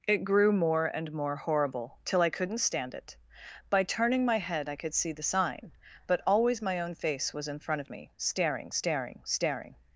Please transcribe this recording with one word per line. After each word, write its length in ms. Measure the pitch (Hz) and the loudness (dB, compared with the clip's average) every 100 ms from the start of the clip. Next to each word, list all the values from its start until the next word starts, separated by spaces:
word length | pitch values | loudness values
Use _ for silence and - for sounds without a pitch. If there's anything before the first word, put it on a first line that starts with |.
| - | 2
It 160 | 208 | 0
grew 280 | 196 202 208 | 4 4 6
more 360 | 202 165 160 160 | 6 4 2 0
and 240 | 156 160 | -2 -6
more 240 | 151 147 | -4 -2
horrible, 640 | 143 - 151 143 127 120 - | -2 0 2 2 0 -6 -10
till 160 | - 185 | 0 2
I 100 | 170 | 2
couldn't 260 | - 185 226 | 0 -4 -2
stand 380 | - 151 127 | -2 -2 -4
it. 200 | - - - - - - - - | -10 -14 -20 -20 -20 -18 -20 2
By 140 | 190 | 2
turning 420 | 190 - 233 254 | 2 2 2 4
my 140 | 247 220 | 2 0
head 300 | 180 165 147 | 0 -4 -2
I 60 | |
could 200 | 143 165 | -4 -2
see 160 | - 165 | -2 -2
the 100 | 151 | -2
sign, 500 | 151 190 165 - - - - - - | 0 0 0 -2 -12 -20 -20 -20 -2
but 160 | 180 | 0
always 360 | - 208 240 233 | 4 4 4 2
my 180 | 208 180 | -2 -2
own 160 | 175 | -4
face 400 | 170 160 135 - | -2 -2 -2 -4
was 120 | 147 147 | -4 -6
in 120 | 147 | -6
front 220 | - 151 | -4 -4
of 100 | 139 | -4
me, 220 | 101 76 - | -12 -14 -6
staring, 540 | - - 165 131 82 | -4 0 0 -2 -6
staring, 540 | - 175 147 123 - | -4 -2 -2 -4 -10
staring. 520 | - - 160 127 - - _ | -6 -2 0 -2 -8 -18 _